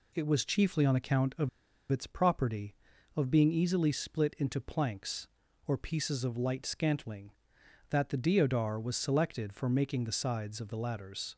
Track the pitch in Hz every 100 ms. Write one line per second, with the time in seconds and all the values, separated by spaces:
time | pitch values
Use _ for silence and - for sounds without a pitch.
0 | _ - 151 147 - - 196 - 143 127
1 | - 135 135 - 139 _ _ _ - 135
2 | - - 180 165 127 110 104 _ _ _
3 | _ - 131 156 151 165 175 180 156 143
4 | - - 147 - 139 139 - - 139 98
5 | - - - _ _ _ - 135 - 156
6 | - 135 127 117 127 131 - - 160 147
7 | - 104 101 _ _ _ - - _ 147
8 | 143 135 160 196 139 123 110 110 113 -
9 | - 139 165 - 104 - 127 131 139 131
10 | 113 - 135 113 104 107 107 113 117 110
11 | 98 98 -